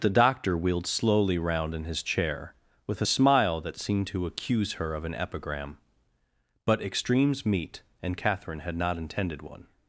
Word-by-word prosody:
The 105 - +4
Doctor 120 -3 +4
wheeled 90 0 0
slowly 105 -5 +3
round 80 -1 -1
in 80 - -6
his 80 0 -3
chair, - - -2 0.3
with - - -2
a - - +1
smile 130 -11 +5
that - - -8
seemed 100 -1 -1
to 90 -2 -3
accuse 105 +4 -1
her 80 -1 -4
of 75 +1 -6
an 80 0 -5
epigram; 75 -2 -6 0.9
but - - +3
extremes 135 +2 +2
meet, 95 -6 -1 0.2
and 90 -1 -3
Catherine 95 -6 -2
had 85 +2 -6
not 85 0 0
intended 80 -1 -4
one. - - -16
90 Hz, 170 wpm, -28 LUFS, 80-105 Hz, 0.9 s, smile